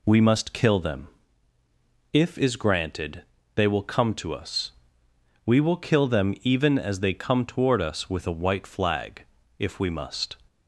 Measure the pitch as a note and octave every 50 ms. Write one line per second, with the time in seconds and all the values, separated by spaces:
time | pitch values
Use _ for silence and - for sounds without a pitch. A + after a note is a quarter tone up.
0 | _ G#2+ G#2+ A2 A2 A2 A2 G#2+ - - - - - A2+ G#2 F#2+ E2 E2 C#2+ C2
1 | D2+ - _ _ _ _ _ _ _ _ _ _ _ _ _ _ _ _ _ _
2 | _ _ - D3 E3 E3+ - - C#3 C3 A#2 - - G#2+ F#2+ F2 D#2+ D2+ - -
3 | D#2 D2+ - F2 - _ _ _ _ _ _ - G#2 G#2 G2+ G2+ G2 - - -
4 | A#2+ A2+ G2 - - E2 D2 C2+ - - - - - - _ _ _ _ _ _
5 | _ _ _ _ _ _ _ _ _ A2 A#2+ C#3 D3+ E3 F3+ F3 - - E3 D3
6 | C#3+ B2+ A#2+ G#2 F#2+ G2 G2 - - B2 B2+ B2+ D3 D3+ C#3+ C3 D2+ G2+ G2+ F#2
7 | G2+ G2 F2+ - - - B2+ B2+ A#2+ - - B2+ B2+ C3 B2 G#2 E2+ D#2 D2+ -
8 | - - F#2+ F2 - F#2 E2+ D#2+ F2 F#2 G2 F#2+ - - - - F#2+ F2 D#2+ C#2
9 | G#1+ G#1 - - - _ _ _ _ _ _ _ G2+ - - - G2 F2+ E2 D2+
10 | C#2 B1 - - - - - _ _ _ _ _ _